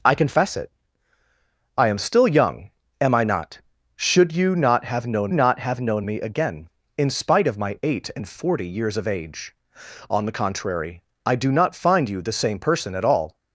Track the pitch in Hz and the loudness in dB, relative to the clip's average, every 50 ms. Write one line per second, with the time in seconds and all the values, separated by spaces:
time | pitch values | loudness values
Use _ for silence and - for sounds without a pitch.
0 | _ 123 139 - 160 139 - 156 185 - - 95 65 - _ _ _ _ _ _ | _ 2 4 4 2 2 4 2 2 2 -2 -8 -8 -8 _ _ _ _ _ _
1 | _ _ _ _ _ _ _ _ _ _ _ _ _ _ _ - 127 110 101 101 | _ _ _ _ _ _ _ _ _ _ _ _ _ _ _ 2 2 2 2 -2
2 | - - - 233 254 226 147 151 127 87 64 - 95 - _ _ _ _ _ _ | -4 2 4 4 4 6 4 4 4 2 0 -8 -16 -20 _ _ _ _ _ _
3 | 139 135 123 117 117 107 101 87 78 _ - - _ _ _ _ _ _ _ - | 0 2 4 2 2 2 0 -2 -4 _ -18 -20 _ _ _ _ _ _ _ -6
4 | - - - 180 180 165 160 175 185 185 185 175 147 123 120 120 - 120 123 123 | -4 2 4 4 4 4 2 0 0 2 2 2 4 4 4 2 0 -4 -6 -6
5 | 117 120 110 104 101 101 185 156 131 123 123 - - 131 120 120 127 113 107 107 | -4 -2 -2 -2 -2 0 2 2 4 2 2 0 -2 -4 -4 -2 -2 -2 -2 -2
6 | 101 101 107 - - 110 104 - 160 131 85 76 82 - _ _ _ _ _ - | -2 -4 -6 -4 -6 -6 -4 -2 -4 -2 -4 -10 -16 -20 _ _ _ _ _ -2
7 | 143 139 131 - - - 156 202 190 143 107 101 104 101 101 - - 156 151 147 | -2 -2 -2 -4 0 2 2 4 4 0 -2 -2 -4 -6 -4 -4 -2 -2 -2 -4
8 | - - - 139 107 95 - - - 175 175 117 92 87 90 107 113 110 101 110 | -6 -8 -12 -12 -12 -12 -12 -6 -4 -4 -2 -2 -4 -6 -4 -2 -2 -2 -2 -2
9 | 92 110 101 90 80 80 76 - - - _ _ _ _ _ - - - - - | -2 -2 -4 -4 -6 -10 -14 -16 -16 -18 _ _ _ _ _ -20 -20 -20 -20 -20
10 | - - 101 104 104 107 107 - 110 95 95 - - 98 90 85 78 85 87 87 | -6 -2 -2 0 0 -2 -2 -2 -2 -2 -2 -4 -4 -4 -4 -4 -4 -6 -10 -14
11 | _ _ _ _ _ 117 127 120 131 135 135 151 180 - - - - 170 185 185 | _ _ _ _ _ -2 0 0 0 0 2 2 2 2 0 0 2 2 4 4
12 | 143 104 101 92 87 113 104 - - 113 104 95 - 147 165 156 - 98 92 92 | 2 0 -2 -4 -4 -4 -4 -2 -2 -2 -2 -2 0 -2 -2 0 -2 -6 -4 0
13 | 101 123 143 90 78 78 _ _ _ _ | 2 2 2 2 0 -6 _ _ _ _